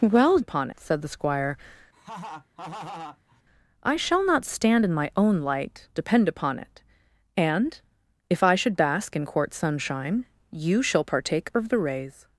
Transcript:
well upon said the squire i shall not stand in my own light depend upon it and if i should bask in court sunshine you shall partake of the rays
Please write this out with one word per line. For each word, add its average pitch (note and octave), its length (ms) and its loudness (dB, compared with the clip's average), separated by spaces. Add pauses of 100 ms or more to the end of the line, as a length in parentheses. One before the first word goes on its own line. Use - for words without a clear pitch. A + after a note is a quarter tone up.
well B3 380 6
upon C#3+ 360 -2
said D3+ 280 -4
the D3+ 40 -8
squire C#3 480 -4 (2250)
i D4 140 0
shall F4+ 280 0
not F4+ 200 2
stand A3+ 400 4
in F3+ 100 2
my D3 220 0
own G3 280 2
light C#3 520 -4
depend G#3+ 320 2
upon C#3+ 320 -2
it - 220 -18 (560)
and F3+ 420 0 (500)
if F3+ 140 2
i F#3 120 6
should G3 200 -2
bask D#3 400 0
in D3 100 -2
court - 280 -2
sunshine D3 720 -4 (260)
you E3+ 320 -2
shall D#3 220 0
partake - 500 -4
of A3+ 140 -2
the A#3+ 100 0
rays C3+ 480 -6 (120)